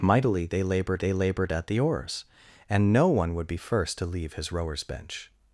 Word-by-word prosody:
Mightily 100 -3 +4
they 90 +3 -1
labored 95 0 0
they 95 +2 0
labored 95 -1 0
at 80 +2 -3
the 105 - 0
oars, 155 +5 -1 0.4
and 100 0 +4
no 155 +11 +7
one 85 - +2
would 85 -1 -4
be 85 - -5
first 95 -2 -1
to 95 - -3
leave 85 -3 -6
his 75 - -6
rower's 80 -4 -4
bench. - - -10
95 Hz, 205 wpm, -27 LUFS, 85-100 Hz, 0.4 s, no